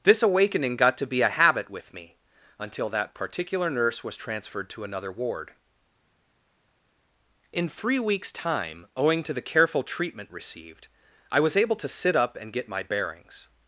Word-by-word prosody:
This 210 +4 +7
awakening 190 - +3
got 125 +1 +6
to 140 - -3
be 125 -1 0
a - - +6
habit - - +5
with - - -13
me, 85 -2 -15 0.4
until - - -5
that - - -2
particular 180 0 -3
nurse 115 -4 0
was - - -7
transferred 105 -3 -7
to 110 - -10
another 95 -1 -7
ward. 125 +6 -6 2.0
In 175 0 -1
three 235 - -1
weeks' 210 -5 -1
time, 85 - -4
owing 160 +5 +3
to 155 - -4
the 125 - -5
careful 160 -1 +4
treatment 150 - -6
received, 80 0 -10 0.4
I 145 - +4
was 160 +5 +2
able 225 +2 +4
to 215 - -6
sit 180 - +3
up 120 - +2
and 110 0 -12
get 125 -3 -4
my 95 -1 -4
bearings. - - -5
130 Hz, 165 wpm, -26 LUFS, 110-180 Hz, 2.0 s, This